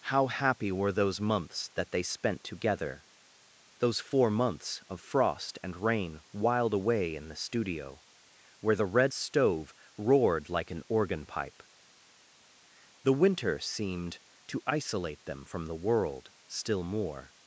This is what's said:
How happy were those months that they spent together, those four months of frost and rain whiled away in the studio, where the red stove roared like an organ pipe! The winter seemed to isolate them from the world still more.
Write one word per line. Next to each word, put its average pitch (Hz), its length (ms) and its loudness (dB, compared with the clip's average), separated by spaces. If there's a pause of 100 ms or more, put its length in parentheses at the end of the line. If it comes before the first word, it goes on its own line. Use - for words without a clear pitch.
How 135 220 2
happy 123 440 0
were 98 200 2
those 98 300 2
months 104 540 -2
that 90 160 -2
they 92 120 0
spent - 400 -4
together, 87 600 -4 (760)
those 120 200 2
four 127 300 2
months 107 600 -2
of 92 100 -8
frost - 640 0
and 92 140 -8
rain 92 440 0 (100)
whiled 117 420 2
away 98 420 2
in 76 140 -10
the 80 60 -12
studio, 82 680 -4 (560)
where 107 160 4
the 101 100 2
red 123 280 4
stove 92 600 0 (220)
roared 107 540 4
like 85 200 -2
an 85 180 -6
organ 92 380 0
pipe! - 360 -8 (1400)
The 135 100 6
winter 135 460 2
seemed 90 600 -6 (280)
to - 180 -6
isolate 98 600 -4
them 69 200 -10
from 85 200 -8
the 82 100 -6
world 87 560 -2 (160)
still 101 340 -4
more. 85 520 -6 (120)